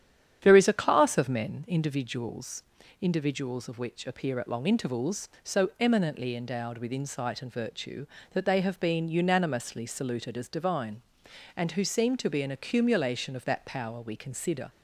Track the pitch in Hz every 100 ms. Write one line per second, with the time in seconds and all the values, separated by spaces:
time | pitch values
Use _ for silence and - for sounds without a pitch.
0 | _ _ _ _ 196 196 185 - - -
1 | 302 - 131 123 113 120 170 170 156 139
2 | 117 127 117 - 123 - _ _ - _
3 | 180 165 143 135 131 123 123 117 123 -
4 | 131 - 135 127 - 120 147 226 160 123
5 | 139 202 - - - 196 190 - 240 226
6 | 165 - 123 120 123 120 120 117 117 131
7 | 139 - 123 113 127 120 113 - - -
8 | 143 - - 190 190 190 185 180 170 165
9 | 165 165 180 185 170 123 - 123 117 -
10 | 131 120 - 113 120 160 180 165 110 107
11 | _ _ - - - - 170 165 190 -
12 | 233 262 - 151 139 139 - 240 240 220
13 | 131 123 - 127 - 123 - 135 113 117
14 | 117 107 139 120 - 143 113 _